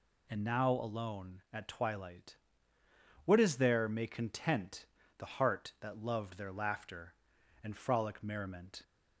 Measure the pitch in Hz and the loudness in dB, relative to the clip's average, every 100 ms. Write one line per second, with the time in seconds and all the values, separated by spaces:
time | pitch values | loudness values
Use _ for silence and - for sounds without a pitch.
0 | _ _ _ 107 107 120 131 127 113 110 | _ _ _ -4 0 4 4 4 0 -4
1 | 113 101 92 92 _ 110 - - 113 104 | -4 -6 -10 -14 _ -10 -10 -2 -2 -2
2 | 90 90 - - _ _ _ _ _ _ | -8 -14 -20 -20 _ _ _ _ _ _
3 | _ - - 214 214 131 127 117 110 110 | _ -8 6 8 8 6 6 6 2 0
4 | 113 - 113 - - 135 90 - - _ | -4 -4 -4 -2 0 0 0 -14 -18 _
5 | _ - 95 - 131 98 - _ 110 104 | _ -14 -14 2 2 2 -8 _ -12 -6
6 | 113 113 98 92 98 95 107 101 - 87 | -2 -2 -4 -8 -8 -4 -4 -4 -8 -14
7 | 82 _ _ _ _ _ 113 101 - 120 | -14 _ _ _ _ _ -10 -6 2 2
8 | 107 - 104 107 98 90 92 - - _ | 2 -4 -6 -4 -6 -8 -12 -16 -18 _
9 | _ _ | _ _